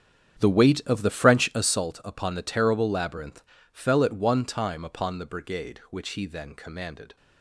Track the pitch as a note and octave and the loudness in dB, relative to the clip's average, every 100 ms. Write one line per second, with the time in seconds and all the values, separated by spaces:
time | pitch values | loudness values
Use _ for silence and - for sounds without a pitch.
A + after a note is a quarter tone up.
0 | _ _ _ - G#2 F#2+ C3 D3 - A2 | _ _ _ 0 2 6 6 6 0 0
1 | G2+ - B2+ B2 - A2+ - - F2 - | 0 6 6 6 2 0 0 0 -4 -8
2 | G2+ - F#2 F2+ - A2+ A2+ A2 A2+ F#2+ | -14 -6 -4 -4 -4 0 2 2 0 0
3 | E2+ D#2+ D2+ - _ - _ - - C#3 | -4 -8 -12 -16 _ -20 _ -6 0 2
4 | C3 G2+ G#2+ B2+ A#2+ - G#2+ E2 E2 - | 2 2 2 2 0 -4 -4 -6 -10 -6
5 | F#2 F2+ E2 F2 - F2+ B1 - - F#2+ | -6 -4 -10 -12 -6 -8 -8 -14 -12 -12
6 | - - F#2+ E2 C#2+ D2+ - D#2+ F2 C#2+ | -10 -8 -8 -8 -12 -14 -14 -10 -12 -12
7 | - - _ _ | -20 -20 _ _